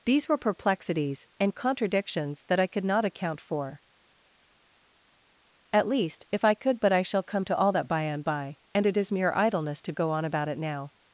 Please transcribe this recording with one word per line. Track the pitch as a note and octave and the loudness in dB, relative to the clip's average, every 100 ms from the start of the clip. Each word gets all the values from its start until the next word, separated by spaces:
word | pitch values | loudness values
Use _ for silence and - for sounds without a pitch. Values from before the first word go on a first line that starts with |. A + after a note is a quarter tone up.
These | - C#4 - | 4 2 2
were | D4+ | 0
perplexities | A3 F#3 G#3 F#3+ - D#3+ C#3+ C#3 - _ | 0 0 0 0 0 -2 -2 -4 -10 _
and | G3+ | -2
contradictions | - B3+ C4+ G3+ G3 - F3 D3 D3 - | 0 -2 0 0 0 0 -4 -4 -6 0
that | F3+ | 2
I | |
could | F#3 G#3 | 2 0
not | F#3+ G#3 | 0 0
account | G#3+ - F3 D#3 | 0 -2 -6 -6
for. | - D3 C3+ C#3 _ _ _ _ _ _ _ _ _ _ _ _ _ _ _ _ _ _ _ | -6 -4 -4 -10 _ _ _ _ _ _ _ _ _ _ _ _ _ _ _ _ _ _ _
At | G#3+ - | 2 4
least, | C4+ D#3+ - - | 0 0 -4 -6
if | G#3 | 2
I | G#3+ | 2
could | G#3+ C4 B3 | 2 0 2
but | G3+ | 4
I | F#3 | 4
shall | F#3 G3 | 2 -2
come | - G3+ F#3+ | -2 -4 -2
to | F#3 | 2
all | G3 | 2
that | F#3+ C3 | 2 0
by | D#3+ | -2
and | D#3 D3 | -2 -4
by, | D3+ D3 C#3 C#3+ _ | -4 -4 -6 -12 _
and | G3+ G3+ | 0 2
it | G3+ | 0
is | G3 | -2
mere | F#3+ F#3 | 0 2
idleness | - A3 F#3 D3+ D3 | 2 2 2 -2 -4
to | - | -8
go | D#3 D#3+ | -2 -2
on | D#3 | 0
about | D#3+ D#3 D3 | -2 -2 -2
it | D3 | -4
now. | D#3+ C#3+ C#3+ _ _ | -6 -6 -10 _ _